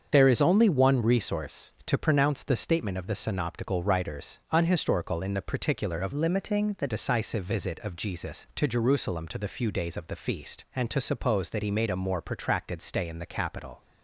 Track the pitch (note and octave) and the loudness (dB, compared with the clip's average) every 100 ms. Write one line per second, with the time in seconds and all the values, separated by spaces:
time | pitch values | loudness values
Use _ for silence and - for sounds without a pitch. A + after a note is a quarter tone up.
0 | _ C#3+ C3+ B2 D3+ G3+ A3+ C3 C3 C3+ | _ 6 8 8 6 6 6 6 4 6
1 | A2 A#2+ - D#2+ D2 - - _ - - | 4 4 2 -2 -4 -8 -10 _ -2 0
2 | - C#3+ C#3+ C#3+ - A#2+ - E3 G#2+ F#2 | 2 4 2 0 0 0 2 0 0 -4
3 | F2+ G#2+ - F#2+ E2+ - - F#2 F#2 F#2 | -2 -2 -2 -2 -4 -6 -2 0 2 0
4 | F2 D2 - - _ E3 E3+ F3+ - F#2+ | 0 -6 -10 -14 _ 0 2 2 2 0
5 | - E2+ F#2+ G2 - - - C#3 G2+ E2+ | 0 -2 -2 -4 -4 -4 -2 -2 -2 -2
6 | F#2 C#3 E3 F#3+ - G#3 G#3 G3+ C3+ A2+ | -4 -2 0 -2 -2 -2 -2 -4 -4 -2
7 | - A#2 - G#2+ F2+ G#2+ F2+ E2 G#2 F2 | 0 0 0 -4 -2 -2 -2 -6 -8 -4
8 | G#2+ F2+ E2 - - - C#3+ A#2+ A#2 C#3 | -4 -4 -6 -8 -10 -4 0 2 2 2
9 | - E2+ D#2+ - - - A#2 F#2 E2+ F#2 | 0 -4 -6 -6 -6 -2 -2 -2 -2 -4
10 | - E2+ - E2+ C#2+ - - - B2 C#3+ | -6 -6 -4 -4 -6 -8 -8 -6 -2 0
11 | - C3+ B2+ G#2 F2 A2 G#2 G#2 A2 F#2 | 0 0 0 0 0 -2 0 0 0 0
12 | F#2 F2+ - A2+ - F#2+ - E2+ - G#2 | 0 -2 -4 -6 -2 -2 -2 -4 -2 -2
13 | E2+ E2 E2+ - E2+ - C#2 B1+ _ _ | -4 -8 -8 -4 -4 -6 -12 -16 _ _